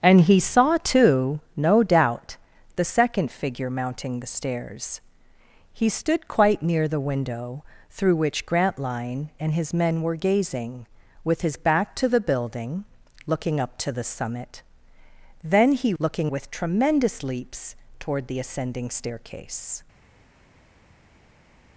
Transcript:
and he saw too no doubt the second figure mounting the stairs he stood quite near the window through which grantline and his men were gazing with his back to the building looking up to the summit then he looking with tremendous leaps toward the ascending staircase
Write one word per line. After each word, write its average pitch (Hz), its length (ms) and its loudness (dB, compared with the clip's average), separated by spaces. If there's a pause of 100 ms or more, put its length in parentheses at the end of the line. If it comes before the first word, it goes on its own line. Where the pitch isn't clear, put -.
and 185 180 10
he 185 180 6
saw 277 440 4
too 147 580 4 (140)
no 180 280 4
doubt 151 540 2 (380)
the 175 100 0
second 220 460 0
figure 131 380 -6
mounting 127 500 -6
the 123 80 -10
stairs 120 720 -8 (720)
he 226 180 0
stood - 380 -2
quite 208 360 2
near 160 240 0
the 151 120 -2
window 131 640 -6 (280)
through 185 240 2
which 156 300 -2
grantline 135 840 -2 (100)
and 156 140 -2
his 160 200 -2
men 165 280 0
were 165 140 -2
gazing 139 680 -2 (380)
with 165 180 0
his 156 160 -2
back 165 400 0
to 254 120 0
the 233 120 2
building 123 600 -4 (440)
looking 156 320 0
up 123 180 -4
to - 140 -4
the 120 120 -6
summit - 600 -8 (800)
then 208 300 6
he 247 260 0
looking 151 320 0
with 139 200 -6
tremendous 240 720 0
leaps - 540 -8 (240)
toward 139 280 -4
the 127 120 -6
ascending 127 500 -6
staircase - 920 -12 (2000)